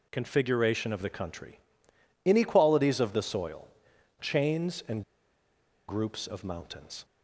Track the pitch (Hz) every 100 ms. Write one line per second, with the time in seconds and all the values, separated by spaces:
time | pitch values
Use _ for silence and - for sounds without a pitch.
0 | _ 135 117 143 127 120 113 110 113 104
1 | 95 - 87 - 58 - _ _ _ _
2 | _ _ - 214 220 196 156 151 143 131
3 | 113 104 - 104 82 76 - _ _ _
4 | _ _ - 151 147 160 170 - - 110
5 | 98 _ _ _ _ _ _ _ - 101
6 | 110 - - 101 95 85 - - - -
7 | - _